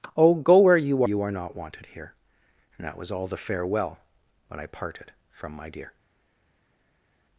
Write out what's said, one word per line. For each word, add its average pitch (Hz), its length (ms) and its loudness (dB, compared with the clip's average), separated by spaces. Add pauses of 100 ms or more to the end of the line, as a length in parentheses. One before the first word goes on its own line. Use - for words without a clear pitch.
(180)
Oh, 165 160 8
go 165 240 6
where 185 200 8
you 139 260 0
you 104 200 0
are 101 80 -4
not 87 240 -8
wanted 80 320 -14
here." - 280 -18 (600)
And 85 100 -10
that 78 100 -10
was 90 160 -10
all 95 160 -6
the 92 80 -6
farewell 92 680 -4 (440)
when 76 120 -12
I 76 60 -12
parted - 460 -12 (180)
from 78 220 -14
my 76 180 -14
dear. 78 240 -16 (1500)